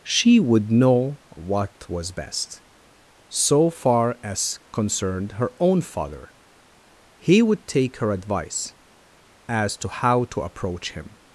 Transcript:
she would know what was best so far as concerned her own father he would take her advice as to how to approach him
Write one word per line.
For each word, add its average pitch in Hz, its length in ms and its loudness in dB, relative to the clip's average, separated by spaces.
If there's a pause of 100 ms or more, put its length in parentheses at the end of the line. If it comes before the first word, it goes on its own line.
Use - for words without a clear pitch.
she 233 360 6
would 113 320 4
know 127 480 4 (100)
what 98 580 -6
was 87 240 -6
best - 520 -10 (680)
so 160 420 2
far 120 520 0
as - 380 -6 (100)
concerned 101 640 -4
her 110 240 -4
own 180 220 2
father 73 540 -10 (800)
he 196 260 4
would 214 240 0
take 131 300 -2
her 110 160 -2
advice 95 640 -6 (760)
as 110 300 -2
to - 100 -8
how 123 380 0
to - 160 -6
approach 90 500 -8
him - 260 -16 (160)